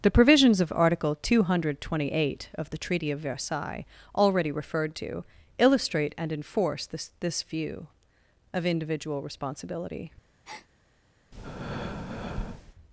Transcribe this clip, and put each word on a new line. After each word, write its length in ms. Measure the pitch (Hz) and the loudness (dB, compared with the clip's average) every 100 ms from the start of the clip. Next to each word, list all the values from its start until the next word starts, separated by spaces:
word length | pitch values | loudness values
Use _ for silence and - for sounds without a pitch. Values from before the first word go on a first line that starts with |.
The 80 | 202 | 6
provisions 480 | - 240 302 269 190 | 8 8 10 8 6
of 120 | 165 | 2
Article 440 | - 165 170 151 151 | 4 4 4 0 -2
two 220 | - 233 | 2 4
hundred 360 | 170 175 156 143 | 4 2 0 -4
twenty 380 | - 160 143 160 | -4 -2 0 0
eight 320 | 147 - - - | 0 -2 -10 -10
of 140 | 151 | -8
the 60 | 165 | -8
Treaty 320 | - 175 156 | -4 -2 -2
of 80 | 143 | -4
Versailles 680 | 156 120 - 151 - - - - - | -6 -6 -6 -6 -6 -10 -12 -20 -8
already 360 | - 202 190 156 | 2 4 4 0
referred 440 | 147 - 160 156 | -4 -6 -4 -4
to 280 | - - - - - - - | -6 -8 -8 -12 -20 -20 4
illustrate 560 | 247 269 - 156 147 - | 6 6 0 -2 -2 -4
and 140 | 160 | -6
enforce 560 | 151 - - 170 - - | -6 -4 0 0 -2 -8
this 240 | 147 - _ | -12 -12 _
this 240 | 175 - | -4 -4
view 420 | - 160 147 - 160 _ _ _ _ _ _ | -6 -6 -6 -8 -14 _ _ _ _ _ _
of 140 | 185 | -4
individual 560 | 170 165 156 156 151 143 | 0 -2 -2 -6 -4 -6
responsibility. 880 | 139 - 139 139 180 165 175 - 165 - _ _ - - _ _ _ _ _ _ _ - - - - - - - - - - - - - - - - | -8 -8 -8 -8 -10 -8 -8 -10 -12 -16 _ _ -18 -18 _ _ _ _ _ _ _ -16 -14 -12 -10 -8 -8 -10 -10 -10 -8 -6 -8 -10 -18 -20 -20